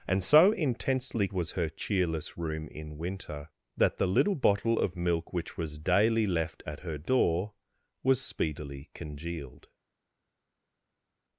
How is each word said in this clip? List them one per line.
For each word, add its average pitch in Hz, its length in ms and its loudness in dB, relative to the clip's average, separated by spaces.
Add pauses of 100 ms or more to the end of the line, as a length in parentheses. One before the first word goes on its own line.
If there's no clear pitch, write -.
And 95 160 2
so 175 280 6
intensely 131 800 0
was 92 200 0
her 82 180 0
cheerless 85 680 -2
room 78 320 -2
in 76 280 -8
winter 80 540 -6 (260)
that 104 200 2
the 98 100 0
little 143 280 2
bottle 113 440 2
of 92 180 0
milk 85 360 0
which 87 240 -4
was 76 220 -4
daily 107 480 2
left 82 380 -2
at 78 160 -6
her 80 160 -4
door 98 580 0 (480)
was 131 180 4
speedily 73 760 -4
congealed. 73 720 -8 (1700)